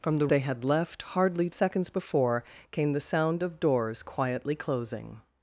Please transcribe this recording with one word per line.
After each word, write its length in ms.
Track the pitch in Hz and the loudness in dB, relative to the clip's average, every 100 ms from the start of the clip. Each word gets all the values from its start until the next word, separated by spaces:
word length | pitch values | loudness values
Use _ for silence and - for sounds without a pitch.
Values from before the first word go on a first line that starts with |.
From 160 | 165 151 | 0 2
the 100 | 147 | 4
they 140 | 143 | 4
had 220 | 135 123 | 2 -2
left 520 | 131 151 170 - - | 2 2 0 -8 -6
hardly 340 | 185 185 170 175 | 0 2 2 -2
seconds 400 | - 185 185 180 | 0 0 0 -2
before 540 | 190 - 147 123 120 - - - | -4 0 2 2 0 -4 -20 -8
came 220 | - 147 | -2 0
the 80 | 143 | 0
sound 420 | - 165 160 170 | -2 0 2 0
of 160 | 180 160 | -4 0
doors 420 | 160 127 113 113 | 2 2 0 -6
quietly 500 | - - 127 127 143 | -8 -2 -2 -2 -2
closing. 680 | 151 - 127 117 110 113 110 _ _ | -4 -2 -2 -2 -8 -10 -16 _ _